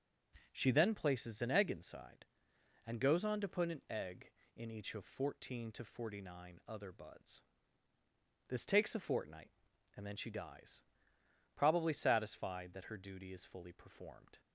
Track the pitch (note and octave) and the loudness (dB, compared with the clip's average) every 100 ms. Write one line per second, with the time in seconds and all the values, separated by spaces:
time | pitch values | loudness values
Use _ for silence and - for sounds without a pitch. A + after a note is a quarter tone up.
0 | _ _ _ - - - C3+ B2 G3 G#3+ | _ _ _ -20 -16 2 6 8 6 6
1 | D3+ C3 A#2+ G#2+ A#2+ D#3 F#3 F2 - C2+ | 4 4 0 -2 4 4 4 0 -4 -10
2 | B1+ - - _ _ _ _ _ - A#2 | -12 -16 -20 _ _ _ _ _ -6 4
3 | C3+ E3+ G#3+ G#3 G3+ - E3+ D#3 - A2 | 6 6 2 0 -2 0 0 -2 -4 -4
4 | F#2+ G2+ - _ _ - A#2 A2 G#2 G#2+ | -4 -8 -16 _ _ -8 -6 -6 -6 -6
5 | - - C#3 - - A#2+ A2+ - A2 - | -8 -2 -2 -2 -8 -6 -6 -8 -10 -6
6 | A2+ G2+ F#2+ F2+ F2+ F2 - A2 G2+ F2+ | -6 -6 -8 -10 -12 -14 -10 -8 -8 -10
7 | D#2 - - - _ _ _ _ _ _ | -14 -14 -16 -18 _ _ _ _ _ _
8 | _ _ _ _ _ B2 - G3 - G#3 | _ _ _ _ _ -6 4 4 4 -4
9 | - B2+ - D#2+ - _ _ _ _ - | 0 0 0 -12 -16 _ _ _ _ -10
10 | G2+ G2+ A#2+ G#2 E2 C#2 - - _ _ | -6 -4 -4 -6 -8 -12 -14 -16 _ _
11 | _ _ _ _ _ - D3 E3+ E3 D3+ | _ _ _ _ _ 4 4 6 2 4
12 | C#3 A2+ G#2+ - G2 F2+ F2+ F#2 - G#2 | 6 6 4 -4 -4 -4 -6 -8 -8 -8
13 | G2 F#2+ F#2+ F#2 - F#2 F2 - F#2 - | -6 -8 -8 -10 -10 -10 -10 -14 -18 -14
14 | F2 A1+ G1+ - _ | -14 -14 -20 -20 _